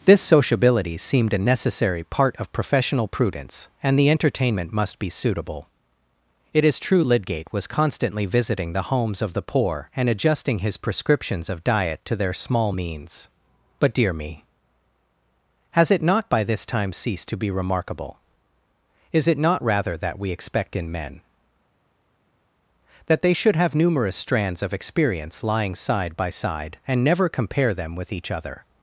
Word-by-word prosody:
This 195 0 +9
sociability 125 - +5
seemed 115 0 +2
a 100 - +2
necessary 100 -4 +1
part 135 +8 +1
of - - -8
professional 130 -4 +1
prudence, - - -4
and 135 0 +3
the 145 0 +6
entertainment 130 - +1
must 105 -2 -1
be 95 -5 -5
suitable. - - -2 0.8
It 155 0 +4
is 150 -4 +4
true 185 -3 +3
Lydgate 95 - -1
was 100 -2 0
constantly 140 -9 -1
visiting 95 -4 -1
the 95 0 -3
homes 115 -7 -1
of 105 -6 -3
the - - -3
poor - - -2
and 125 -1 +1
adjusting 130 +1 +1
his 105 +2 -2
prescriptions 100 - -1
of 85 -4 -6
diet 95 -9 0
to 115 - -2
their 100 -4 -2
small 115 +2 0
means; 85 -6 -8 0.5
but, - - +4
dear 110 -6 +2
me! 75 0 -11 1.2
has 170 +2 +4
it 190 -4 +4
not 190 +7 +2
by 110 - +2
this 110 -1 -1
time 100 -5 -2
ceased - - -3
to - - -5
be 105 -2 -3
remarkable, 95 -1 -5 0.9
is 160 -1 +2
it 165 -3 +4
not 165 +5 +2
rather 100 -6 0
that 80 - -5
we 100 -1 -5
expect 85 - -3
in 85 -1 -6
men, 75 -5 -9 1.8
that 160 -1 +3
they 180 0 +4
should 210 +3 +3
have 170 -1 +2
numerous 150 - +2
strands 100 -8 -1
of 100 -1 -3
experience 95 - -1
lying 110 -3 -1
side 85 -2 -1
by 90 - -2
side 80 -3 -4
and 130 -2 +1
never 175 +6 +3
compare 125 0 0
them 85 -3 -8
with 90 +4 -8
each 90 -3 -6
other? - - -8
110 Hz, 160 wpm, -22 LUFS, 90-140 Hz, 1.8 s, This